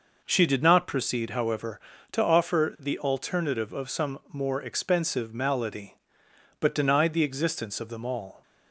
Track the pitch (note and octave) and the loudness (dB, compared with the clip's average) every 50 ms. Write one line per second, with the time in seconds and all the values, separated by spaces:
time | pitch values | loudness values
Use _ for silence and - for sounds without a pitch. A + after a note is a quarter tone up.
0 | _ _ _ _ _ - - - F3 C#3 C#3 B2+ C3+ E3 F3 F3+ F3 - - C3+ | _ _ _ _ _ -2 2 2 4 4 4 4 6 6 6 6 4 0 -4 -4
1 | - - - A#2+ A2+ A2 G#2+ B2+ A#2 A2+ A2+ G#2+ - A2+ G#2 - - - - - | -2 -2 -2 -2 -4 -2 -2 -2 -2 -2 -2 -2 -4 -8 -8 -10 -16 -20 -20 -20
2 | - _ - - G#3+ F#3+ E3 E3+ E3 - - D#3+ D#3 - - - C#3 C#3+ C#3+ - | -20 _ -2 0 4 6 6 4 4 4 2 2 2 0 -2 -6 -4 -4 -4 -2
3 | - C#3 C3+ C3 - - - F3+ E3 D3+ C3 A2+ A2 G#2 - C#3 C3+ B2+ - - | 0 -2 -2 -2 -2 -4 -2 -2 0 0 -2 -2 -2 -4 -4 -8 -6 -6 -4 -4
4 | D#3 C#3+ C3+ - _ - - C#3 C#3 C3+ C3 C#3+ C#3 A#2+ - - - - F3+ F3 | -2 -4 -4 -10 _ -12 -6 -4 -2 -2 -2 -2 -4 -6 -6 -6 0 2 2 2
5 | D#3+ - - B2+ A2+ A2+ A2 A#2 C3 C#3 C#3 B2+ A#2 A2 G2 G#2 G2+ - _ _ | 2 0 -2 -2 -4 -4 -4 -2 0 0 0 0 -2 -4 -4 -8 -12 -12 _ _
6 | _ _ _ _ _ _ _ _ _ _ _ _ - C#3+ - - C#3+ C#3 C#3 C#3+ | _ _ _ _ _ _ _ _ _ _ _ _ 0 2 2 2 2 4 4 4
7 | D#3+ E3+ D#3 E3 D3+ C#3 C3 C3+ D#3 D#3+ - - A#2 G#2 - - A#2 G#2+ A#2 A2+ | 4 2 2 0 0 0 0 -2 -2 -2 -2 -4 -8 -8 -6 -8 -8 -8 -8 -6
8 | A2+ B2 B2+ A2+ G2 F#2+ - - _ _ _ _ _ _ | -4 -4 -4 -4 -6 -10 -16 -20 _ _ _ _ _ _